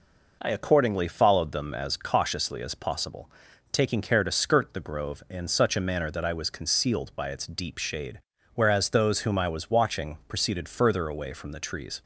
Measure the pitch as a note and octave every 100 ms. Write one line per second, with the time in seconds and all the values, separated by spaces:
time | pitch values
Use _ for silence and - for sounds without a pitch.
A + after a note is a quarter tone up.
0 | _ _ _ _ - G#2+ - D3+ A#2+ G2
1 | F2 - A2 G2 D#2+ D2+ D2 B1 C#2 -
2 | - A#2 E2+ D2 - B1+ B1 - - C#2+
3 | - - - - - _ _ - C#3 A2+
4 | - A2+ E2+ - - D3 - F#2+ D2+ D2+
5 | D2 D2 - F2+ F2 - B2+ G#2 F#2 F2+
6 | D#2 E2+ E2+ E2 D2+ - D#2+ - C3 G2
7 | C#2 - C#2 C#2 - E2+ F2 - - D#2
8 | C2+ A1+ _ _ _ - G#2+ G2+ - A#2+
9 | G#2+ G2+ A2+ G2 F2+ D#2+ - A#2 A2 -
10 | D2+ D2+ _ - - F2 D#2 - A#2+ F#2+
11 | D#2 D2+ C#2 C2+ D2 C#2+ - E2+ A1+ -